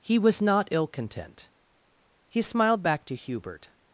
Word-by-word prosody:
He 230 +1 +3
was 220 -2 +4
not 205 -1 +3
ill 160 -1 +1
content. 120 -7 -11 0.8
He 230 - -1
smiled 225 -1 +2
back 155 -4 +1
to 130 - -7
Hubert. 120 -2 -10
200 Hz, 150 wpm, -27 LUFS, 150-225 Hz, 0.8 s, was